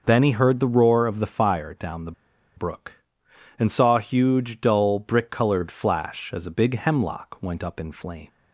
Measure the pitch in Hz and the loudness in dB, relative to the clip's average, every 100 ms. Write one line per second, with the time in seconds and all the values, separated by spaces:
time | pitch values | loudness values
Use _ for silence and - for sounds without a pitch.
0 | - 117 143 117 131 127 131 120 117 117 | 4 4 4 4 2 2 2 4 6 4
1 | 117 107 107 - 104 87 76 80 87 80 | 0 -2 -6 0 0 0 -6 -10 -10 -8
2 | 82 85 _ _ _ _ 87 - - _ | -10 -12 _ _ _ _ -10 -8 -18 _
3 | _ _ _ _ - - 110 - 123 120 | _ _ _ _ -20 -4 -2 2 2 2
4 | 107 127 131 131 120 113 120 104 101 104 | 0 0 2 0 -2 -2 2 4 2 0
5 | 104 117 113 - 110 95 85 - 107 82 | 0 0 0 -2 0 0 -2 -4 -2 -2
6 | 80 - - 95 87 82 120 123 156 147 | -4 -12 -12 -10 -8 -2 0 0 -2 -2
7 | 87 - - - 90 85 87 - 80 - | -2 -6 -14 -10 -8 -6 -8 -8 -12 -12
8 | 87 82 78 _ _ | -12 -12 -18 _ _